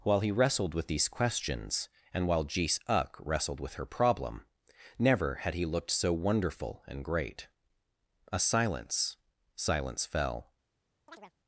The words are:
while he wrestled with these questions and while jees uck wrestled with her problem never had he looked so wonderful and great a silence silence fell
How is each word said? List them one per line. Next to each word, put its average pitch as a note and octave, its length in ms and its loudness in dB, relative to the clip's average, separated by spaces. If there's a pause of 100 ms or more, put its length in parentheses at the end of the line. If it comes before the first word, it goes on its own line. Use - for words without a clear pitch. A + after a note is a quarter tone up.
while G2+ 180 6
he G#2 100 0
wrestled G#2 420 2
with D#2+ 140 -2
these D2+ 200 0
questions B1+ 800 -2 (240)
and F2+ 140 2
while E2 160 2
jees D#2+ 440 0
uck F2 360 0
wrestled D2 360 -2
with C#2 160 -8
her D2 100 -6
problem C2 600 0 (520)
never F#2+ 380 4
had - 180 -4
he F2 120 -2
looked D#2+ 260 -2
so - 200 2
wonderful F2 760 0
and C2+ 180 -8
great D#2 420 -2 (840)
a F#2 80 -2
silence F#2+ 760 0 (380)
silence C#2 500 -2
fell C2 460 -2 (960)